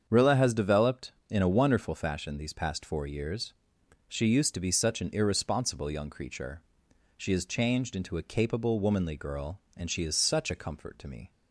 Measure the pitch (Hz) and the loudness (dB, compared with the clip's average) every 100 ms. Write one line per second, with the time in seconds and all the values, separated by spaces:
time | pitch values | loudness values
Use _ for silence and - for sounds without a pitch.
0 | _ 113 135 135 131 113 98 104 120 127 | _ 6 6 6 4 4 4 6 4 0
1 | - _ _ 104 92 98 139 117 - 80 | -12 _ _ 2 4 4 4 2 0 -4
2 | 80 76 - 73 76 - 82 - - 78 | -4 -4 -8 -8 -8 -4 -4 -6 -6 -6
3 | 71 71 73 107 - _ _ _ _ _ | -4 -6 -6 -6 -8 _ _ _ _ _
4 | _ - 113 127 151 95 92 - 113 - | _ 0 2 4 2 -2 -2 2 0 -2
5 | 98 101 104 98 - 107 123 67 71 76 | -4 0 0 0 0 -2 -2 -4 -4 -4
6 | 73 - 64 - 64 78 _ _ _ _ | -6 -10 -12 -8 -10 -10 _ _ _ _
7 | _ _ - 92 - - 120 127 127 95 | _ _ -2 0 0 -2 0 0 -2 -6
8 | 90 82 - - 113 120 117 113 101 101 | -4 -6 -4 0 0 0 0 0 2 2
9 | 85 73 73 71 71 95 _ - 85 - | 0 -4 -6 -6 -6 -10 _ -10 -6 -4
10 | 80 - - 160 - 87 - 73 - - | -2 0 0 0 -2 -6 -8 -10 -14 -14
11 | 71 60 92 _ _ | -12 -12 -16 _ _